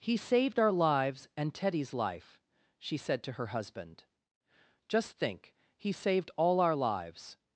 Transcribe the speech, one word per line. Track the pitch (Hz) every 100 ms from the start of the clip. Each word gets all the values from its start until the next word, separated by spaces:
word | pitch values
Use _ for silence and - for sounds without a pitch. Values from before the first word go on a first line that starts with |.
"He | - 233
saved | - 247 262 240
our | 220
lives | 180 160 143 135 135 - -
and | 151
Teddy's | - 196 170 135
life," | 127 104 87 - - _ _ _ _
she | - 151
said | - 131
to | -
her | 123 113
husband. | 113 104 98 85 80 _ _ _ _ _ _ _ _ _
"Just | 220 -
think, | - 131 90 - _ _ _
he | 208
saved | 190 202 190 170
all | - 170 180
our | 170
lives." | 151 123 98 85 - - - _